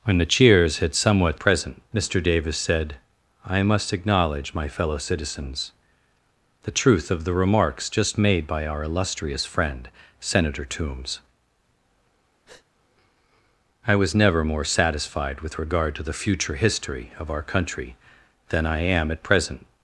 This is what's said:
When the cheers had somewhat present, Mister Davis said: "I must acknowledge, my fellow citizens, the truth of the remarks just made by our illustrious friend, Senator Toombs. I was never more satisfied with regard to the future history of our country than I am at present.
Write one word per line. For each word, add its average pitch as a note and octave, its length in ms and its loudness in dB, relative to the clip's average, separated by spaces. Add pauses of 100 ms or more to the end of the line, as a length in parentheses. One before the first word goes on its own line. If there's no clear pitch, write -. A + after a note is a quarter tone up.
When G2 140 2
the E2+ 80 4
cheers F2+ 540 6
had E2 160 -2
somewhat F#2+ 440 2
present, E2+ 420 0 (120)
Mister G2+ 280 -2
Davis E2 380 0
said: D#2+ 380 -2 (500)
"I F#2+ 160 0
must G#2 320 0
acknowledge, F2 640 0
my D2+ 120 -2
fellow D#2 300 -2
citizens, D2 720 -8 (960)
the - 80 -6
truth G2+ 400 4
of D#2+ 120 -2
the F2+ 100 -2
remarks F#2 540 2
just - 300 -2
made F#2+ 300 2
by D#2 180 -4
our D2+ 160 -4
illustrious D#2+ 640 -4
friend, C#2 440 -2 (300)
Senator D2+ 440 0
Toombs. C2+ 560 -8 (2750)
I G#2+ 80 4
was G2 220 2
never F#2 260 6
more D#2 220 -2
satisfied D2+ 760 -2
with D#2 160 -8
regard D#2 360 -2
to D#2+ 80 -12
the D#2 160 -8
future F2 360 -2
history C#2+ 640 -2
of D#2+ 140 -10
our D2+ 120 -4
country - 520 -4 (540)
than D#2+ 180 0
I D#2+ 140 -2
am E2+ 320 0
at D#2 100 -8
present. D#2+ 420 0 (180)